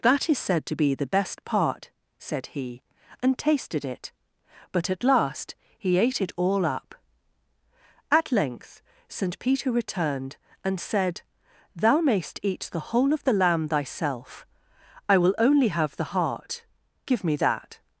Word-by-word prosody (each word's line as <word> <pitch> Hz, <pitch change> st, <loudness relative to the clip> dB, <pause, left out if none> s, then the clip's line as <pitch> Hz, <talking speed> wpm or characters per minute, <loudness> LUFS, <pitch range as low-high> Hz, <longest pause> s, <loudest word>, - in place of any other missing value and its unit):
"That 270 Hz, +7 st, +4 dB
is 300 Hz, -, +4 dB
said 170 Hz, -5 st, +1 dB
to -, -, -3 dB
be 145 Hz, -3 st, +2 dB
the 140 Hz, -, -3 dB
best 190 Hz, +8 st, -1 dB
part," -, -, -1 dB, 0.3 s
said -, -, -5 dB
he, 125 Hz, -2 st, -6 dB, 0.4 s
and 260 Hz, 0 st, +3 dB
tasted 275 Hz, -, 0 dB
it, 125 Hz, -2 st, -7 dB, 0.6 s
but 180 Hz, 0 st, 0 dB
at 185 Hz, +2 st, -3 dB
last 270 Hz, +1 st, +2 dB, 0.2 s
he 180 Hz, -2 st, +2 dB
ate 250 Hz, +5 st, +2 dB
it 190 Hz, -, -1 dB
all 185 Hz, +2 st, +1 dB
up. -, -, -4 dB, 1.1 s
At 315 Hz, -1 st, +4 dB
length 145 Hz, -, -2 dB, 0.3 s
Saint 185 Hz, -1 st, -3 dB
Peter 265 Hz, +1 st, 0 dB
returned 155 Hz, -, -2 dB, 0.3 s
and 190 Hz, -2 st, -1 dB
said, 185 Hz, -4 st, 0 dB, 0.5 s
"Thou 225 Hz, -, +4 dB
mayst 215 Hz, -, +1 dB
eat 195 Hz, -2 st, -2 dB
the 165 Hz, -3 st, -6 dB
whole 260 Hz, +5 st, +3 dB
of 305 Hz, -, -2 dB
the 260 Hz, -, +4 dB
lamb 175 Hz, -5 st, +3 dB
thyself, 145 Hz, -3 st, -3 dB, 0.6 s
I 195 Hz, -2 st, +7 dB
will 180 Hz, +2 st, +4 dB
only 265 Hz, +3 st, +5 dB
have 160 Hz, -7 st, -1 dB
the -, -, -4 dB
heart, 475 Hz, 0 st, -2 dB, 0.4 s
give 250 Hz, -7 st, 0 dB
me 155 Hz, -4 st, +1 dB
that." -, -, -1 dB
190 Hz, 155 wpm, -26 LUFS, 155-250 Hz, 1.1 s, I